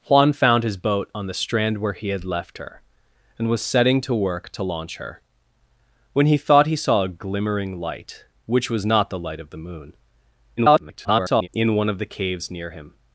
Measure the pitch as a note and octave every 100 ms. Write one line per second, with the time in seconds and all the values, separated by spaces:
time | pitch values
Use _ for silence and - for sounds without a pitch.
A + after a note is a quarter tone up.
0 | - C#3 C#3+ C#3+ B2+ A#2 A2+ G2 A2 G2+
1 | - G#2+ F#2+ F#2 - A2 A2 G#2 G#2 G2
2 | G2+ G2 F2+ E2+ E2 - C2+ - _ _
3 | _ _ _ - A2+ A#2 - B2 A#2+ C3+
4 | B2+ A#2 F#2+ F2 - - F#2+ E2 D#2+ -
5 | B1 - _ _ _ _ _ _ _ _
6 | _ C#3+ D3 D3 - C#3+ D3+ D#3 - A2
7 | F#2+ F2 G2 G2+ G#2 G#2 G2 F2+ E2 D2
8 | - - _ _ - B2 - A#2 G2+ A2
9 | G2 F#2 E2+ D#2 D#2 D#2+ E2+ E2+ C#2+ -
10 | _ _ _ _ _ - A#2+ D3+ D#3 -
11 | - F#2+ F2+ B2 F2+ A2+ A2+ G#2+ G#2 F#2+
12 | F#2+ - F#2+ F2+ - F2 E2+ D#2+ D2 _
13 | _